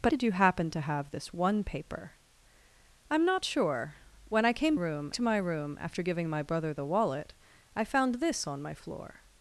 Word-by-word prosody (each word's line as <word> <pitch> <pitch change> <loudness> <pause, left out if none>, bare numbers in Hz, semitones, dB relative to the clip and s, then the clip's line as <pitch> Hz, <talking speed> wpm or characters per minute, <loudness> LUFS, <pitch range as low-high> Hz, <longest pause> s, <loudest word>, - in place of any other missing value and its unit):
But 240 - +4
did 275 +2 +3
you 235 -2 +3
happen 185 -3 +4
to 160 - -3
have 145 -1 -3
this 140 - -9
one 190 +4 +2
paper?"" - - -9 1.0
I'm 310 +3 +4
not 375 +1 +3
sure. - - 0 0.3
When 220 0 +4
I 235 - +6
came 305 +5 +3
room 150 - -2
to 245 - -1
my 225 -3 +3
room, 155 -6 -3
after 170 +2 -5
giving 175 -2 -1
my 155 -1 -2
brother 160 +1 -2
the 140 -1 -6
wallet, 205 +9 0 0.4
I 220 - +1
found 260 +1 +2
this 320 - 0
on 140 -1 -6
my - - -8
floor. - - -13
180 Hz, 200 wpm, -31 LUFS, 155-235 Hz, 1.0 s, I